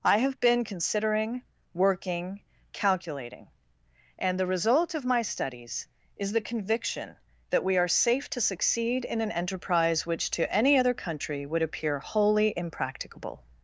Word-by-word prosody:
I - - +6
have 265 +3 0
been 240 0 +4
considering, 215 +4 -1 0.3
working, 185 0 0 0.3
calculating; 165 -10 -2 0.7
and 185 0 -1
the 185 - +1
result 235 - +2
of 295 -5 -4
my 250 -1 +3
studies 125 - -5 0.3
is 200 -1 -3
the 230 +1 +2
conviction 225 0 -3 0.4
that - - +3
we 190 0 +2
are 180 0 +4
safe 240 +9 +3
to 245 - -2
succeed 235 +5 +1
in 225 - -2
an 220 -1 -1
enterprise 170 -2 +1
which 170 -1 -2
to 170 - 0
any 265 +6 +6
other 250 -1 +4
country 150 -6 -5
would 165 +3 -1
appear 155 -2 -1
wholly 210 +3 +2
impracticable. 170 - -6
195 Hz, 145 wpm, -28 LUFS, 170-230 Hz, 0.7 s, I